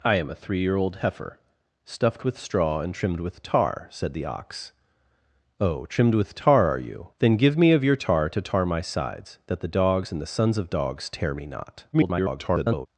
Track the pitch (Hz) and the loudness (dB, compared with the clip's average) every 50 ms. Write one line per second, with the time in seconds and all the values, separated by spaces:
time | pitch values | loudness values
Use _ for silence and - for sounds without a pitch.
0 | - 120 107 92 78 67 82 - - - 101 92 92 92 95 95 95 95 90 101 | 2 2 2 2 0 -4 -8 -10 -6 -4 -2 0 0 0 2 0 0 -2 -2 -2
1 | - 104 - - - 50 - _ _ _ _ _ _ _ _ _ _ - - - | -4 -4 -4 -4 -14 -14 -14 _ _ _ _ _ _ _ _ _ _ -20 -4 0
2 | 123 117 - - - 131 123 - - - - 98 85 78 78 78 76 90 90 - | 0 0 0 0 -6 -6 -6 -6 -10 -4 0 0 2 2 0 -2 -4 -6 -4 -4
3 | - 95 87 82 85 87 - - - - - 135 101 62 - - - - - - | -2 -2 -2 -2 -4 -6 -8 -10 -6 0 0 2 2 0 -2 -8 -12 -16 -8 -6
4 | 92 78 69 80 71 73 57 - - _ - - - - _ _ _ _ _ _ | -6 -6 -4 -6 -6 -6 -6 -8 -12 _ -16 -16 -16 -18 _ _ _ _ _ _
5 | _ _ _ _ _ _ _ _ _ _ _ _ 104 87 78 65 - - - - | _ _ _ _ _ _ _ _ _ _ _ _ 0 0 0 -2 -8 -4 2 4
6 | 123 117 113 110 98 - - - - 147 143 127 92 78 67 65 64 58 50 - | 4 4 4 2 0 0 -4 0 2 4 6 6 4 2 0 -2 -6 -8 -12 -14
7 | - - _ _ 127 113 113 107 127 143 147 160 170 165 160 147 131 139 143 127 | -16 -20 _ _ 4 4 4 6 4 2 4 6 6 6 6 4 4 2 0 0
8 | - - 90 78 78 78 - 104 92 - - 95 90 87 85 82 82 - - - | 2 2 2 2 2 0 -2 -6 -4 0 0 0 0 0 -2 -2 -4 -4 -6 -4
9 | 69 58 - - 101 - - _ _ - 92 - - 85 - 98 92 95 95 95 | -4 -4 -8 -10 -16 -20 -20 _ _ -6 -6 -4 -4 -4 0 2 2 4 2 0
10 | 92 - 92 78 76 - - - 113 113 110 110 90 - - 80 69 65 65 73 | -2 -4 -6 -6 -6 -6 -2 0 2 2 2 0 -4 -4 -4 -2 -2 -4 -6 -8
11 | - - - - 87 76 69 71 71 71 67 - - - _ - - _ - 160 | -12 -14 -6 -4 -4 -4 -4 -6 -8 -10 -12 -12 -12 -14 _ -20 -18 _ 2 2
12 | 151 87 92 - 95 - 67 71 - - 90 - - - 113 73 65 _ _ | 2 2 2 0 0 -2 -2 -6 0 0 2 2 4 2 0 0 -4 _ _